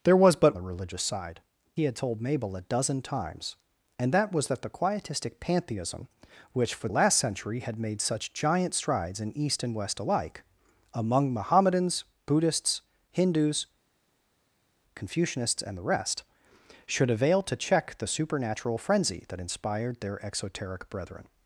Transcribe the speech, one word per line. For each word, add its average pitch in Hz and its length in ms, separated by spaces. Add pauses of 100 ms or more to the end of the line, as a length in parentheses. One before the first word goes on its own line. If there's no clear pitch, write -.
There 180 140
was 185 180
but 143 220
the 90 80
religious 92 420
side, 87 380 (320)
he 160 100
had 131 100
told 117 280
Mabel 117 340
a 92 60
dozen 131 400
times, 82 540 (420)
and 127 160
that 202 180
was 151 160
that 131 140
the 110 80
Quietistic - 680
Pantheism 143 680 (440)
which 123 220
for - 160
last 156 300
century 110 400
had 113 180
made 107 240
such - 320
giant 175 400
strides 95 460
in 107 160
East 147 260
and 120 140
West 101 240
alike, 113 420 (500)
among 127 400
Mohammedans, 180 720 (220)
Buddhists, - 580 (300)
Hindus, 156 560 (1300)
Confucianists 123 680
and 98 160
the 90 40
rest, 127 420 (600)
should - 260
avail 143 340
to - 120
check - 400
the 110 100
supernatural 123 680
frenzy 170 520
that 90 120
inspired 107 600
their 101 240
exoteric 95 640
brethren. 95 360 (200)